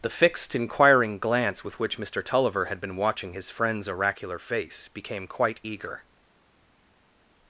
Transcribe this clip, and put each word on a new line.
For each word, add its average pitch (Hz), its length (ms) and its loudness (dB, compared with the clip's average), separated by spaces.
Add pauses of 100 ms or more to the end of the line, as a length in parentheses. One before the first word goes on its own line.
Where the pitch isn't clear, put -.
The 113 80 -4
fixed - 460 2
inquiring 120 640 6
glance 113 440 0
with - 160 -10
which 113 200 -2
Mister 101 240 -4
Tulliver 107 420 2
had 95 160 -6
been 98 140 -8
watching 98 380 -2
his 92 180 -10
friend's 110 360 -2
oracular 95 520 -2
face - 480 -6
became 98 400 -10
quite 113 340 0
eager. 104 440 -10 (1400)